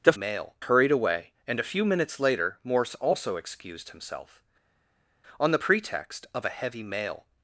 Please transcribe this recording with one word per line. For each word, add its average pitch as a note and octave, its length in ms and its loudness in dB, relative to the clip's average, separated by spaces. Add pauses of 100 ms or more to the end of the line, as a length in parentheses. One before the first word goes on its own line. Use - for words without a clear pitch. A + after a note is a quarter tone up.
The E3 100 8
mail G2+ 460 -6
hurried B2+ 320 4
away, F2+ 420 0 (140)
and A#2+ 120 -2
a - 40 -2
few F#3+ 200 -2
minutes F#3 380 0
later G2 420 2
Morse B2 340 0
also A2+ 400 -2
excused - 540 -12
himself, - 520 -14 (960)
on D3+ 100 4
the D#3 80 4
pretext - 800 -2
of A2+ 100 -4
a G2+ 60 -2
heavy A#2 340 -8
mail. G2 420 -6 (180)